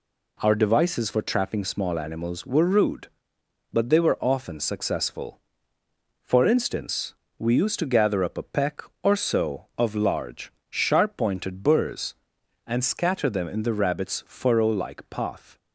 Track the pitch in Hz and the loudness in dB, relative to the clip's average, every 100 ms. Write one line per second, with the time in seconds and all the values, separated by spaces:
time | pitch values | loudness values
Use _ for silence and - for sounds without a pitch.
0 | _ _ _ _ 107 107 107 113 175 - | _ _ _ _ 2 4 4 4 2 -2
1 | 113 110 - 101 95 104 95 - 92 82 | -2 -4 -2 -2 0 -2 -4 -2 -2 -2
2 | 76 80 85 87 - 139 175 202 151 71 | -4 -4 -6 -6 0 0 2 2 2 -2
3 | - _ _ _ _ _ _ 117 120 160 | -14 _ _ _ _ _ _ -2 2 2
4 | 165 - 123 135 - 80 - 101 - 85 | 4 0 0 -2 -4 -8 -6 -6 -4 -2
5 | - - 64 - _ _ _ _ _ _ | -4 -6 -10 -10 _ _ _ _ _ _
6 | _ _ _ 123 143 240 - 80 64 - | _ _ _ 4 6 2 0 -6 -6 -8
7 | - _ _ _ 113 123 208 - 147 120 | -10 _ _ _ 2 2 2 -2 0 2
8 | 107 101 90 - - - 143 - - _ | 2 2 0 -4 -4 -2 -2 -6 -20 _
9 | 202 202 - 101 80 69 - - 117 104 | 0 0 0 0 0 -4 -10 -2 -2 2
10 | 104 80 64 62 - _ _ - - 156 | 0 0 -6 -12 -16 _ _ -6 2 2
11 | 208 - 110 92 95 92 101 156 78 57 | 2 0 -2 -2 -6 -2 2 4 2 -6
12 | - - _ _ _ _ - 123 127 - | -10 -12 _ _ _ _ -4 -2 -2 -2
13 | 175 190 135 101 85 101 113 104 95 87 | -2 0 -2 -2 -2 -2 -2 2 0 0
14 | 95 - - - 131 117 110 107 65 - | -4 -6 -12 -2 2 2 2 0 -4 -10
15 | - - 104 - - _ _ | -12 -6 -6 -8 -20 _ _